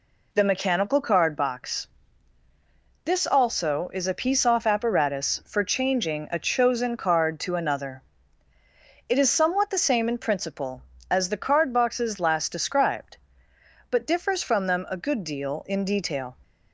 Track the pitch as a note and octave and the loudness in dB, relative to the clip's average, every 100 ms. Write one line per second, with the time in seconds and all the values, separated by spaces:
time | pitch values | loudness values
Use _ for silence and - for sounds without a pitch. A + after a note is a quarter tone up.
0 | _ _ _ - G3+ F#3+ G3 F3+ G#3 C#4 | _ _ _ 2 2 2 0 0 2 0
1 | - G3 D#3+ D3 C#3 B2 - - - _ | 4 4 4 2 -2 -2 -8 -10 -10 _
2 | _ _ _ _ _ _ _ _ _ _ | _ _ _ _ _ _ _ _ _ _
3 | - F4+ - C#4 A#3+ - D#3+ D3 F3+ F#3+ | -2 -2 2 2 2 0 -2 -2 -2 -4
4 | F3 F3+ E3+ E3+ B3 A#3 A3+ G#3 A#3 F3+ | -4 -2 -2 2 2 2 2 2 2 2
5 | C#3+ C#3 - - - G#3 G3+ - C4 C4 | 2 0 -4 -6 -2 -2 0 0 0 0
6 | E3+ D3+ D3+ E3 - - B3 A#3+ A#3+ A#3 | 0 -4 -4 -4 -2 2 2 2 -2 -2
7 | F#3+ E3+ D#3+ D#3 - F3 D#3+ C#3+ C#3 C3 | 2 2 2 -2 -4 -2 0 -2 -4 -10
8 | _ _ _ _ _ _ _ _ - - | _ _ _ _ _ _ _ _ -20 -20
9 | _ B3+ C#4 D#4 D#4+ F#4+ G4+ F#4 - A#3+ | _ 2 2 4 2 2 0 0 0 0
10 | A3+ A#3 - G3 D#3+ - C3 B2+ - - | 0 -2 -2 -2 -4 -6 -6 -6 -16 -20
11 | - F#3+ F3+ - - D4 D#4 A#3+ A#3 - | -2 0 0 -4 2 2 2 2 0 -2
12 | A#3 G3+ E3 D#3+ - E3+ - C#4 A3+ A#2+ | -4 0 0 0 -2 -6 -2 2 2 0
13 | - - _ _ _ _ _ _ _ B3 | -10 -20 _ _ _ _ _ _ _ -2
14 | - F4 - F#4+ - G#3+ F#3 F3+ F3+ F#3 | 0 0 0 -4 0 0 2 -2 -2 -6
15 | C#4 C4 D#3 C#3+ C#3 D3 - G3 G3 G3+ | -2 -4 -4 -4 -4 -6 -4 -4 0 -2
16 | - C#3+ B2+ - _ _ _ | -2 -6 -6 -12 _ _ _